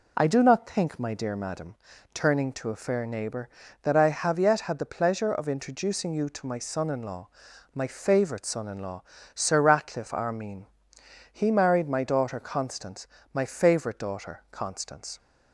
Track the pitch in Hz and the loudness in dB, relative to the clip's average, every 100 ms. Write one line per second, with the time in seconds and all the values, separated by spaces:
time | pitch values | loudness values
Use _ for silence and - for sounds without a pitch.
0 | _ - 156 226 247 233 - - 165 - | _ 0 4 6 6 6 4 -2 -2 -2
1 | 117 107 110 101 98 90 82 - _ - | -6 -4 -4 -4 -6 -8 -12 -16 _ -20
2 | _ - 156 143 135 123 117 107 - 123 | _ 0 2 2 0 -4 -6 -6 -4 -4
3 | 117 113 110 123 120 - - - 147 147 | -4 -4 -4 -6 -10 -18 -20 -6 2 4
4 | 156 147 175 165 190 220 - 151 143 - | 4 2 -2 2 2 2 -2 -6 -6 0
5 | 175 190 214 - 151 139 - 135 196 196 | 0 2 -2 -2 -2 -4 -6 -4 -4 -2
6 | 175 156 147 - 131 120 - 156 160 131 | -4 -4 -4 -6 -8 -8 -6 -4 -2 -4
7 | 110 92 92 _ - - _ 135 131 - | -6 -10 -12 _ -20 -20 _ -6 -6 -4
8 | - 196 190 110 - 117 107 98 95 92 | 2 4 2 -4 -6 -8 -8 -8 -8 -10
9 | _ - - - - 151 147 151 - 123 | _ -20 -20 -6 2 4 6 6 2 -10
10 | 107 - 117 113 107 95 98 _ _ _ | -6 -4 -4 -4 -8 -12 -16 _ _ _
11 | - - - - 214 214 185 180 156 131 | -20 -20 -20 -2 2 4 6 4 2 -2
12 | 131 135 127 123 - 147 131 - 98 95 | 2 0 0 -4 -4 -4 -4 -8 -12 -14
13 | - _ _ 135 131 - 175 165 120 - | -18 _ _ -6 -6 4 6 6 0 -6
14 | 104 98 - 82 _ - 101 92 - - | -6 -6 -10 -14 _ -8 -8 -8 -12 -12
15 | - - _ _ _ | -14 -16 _ _ _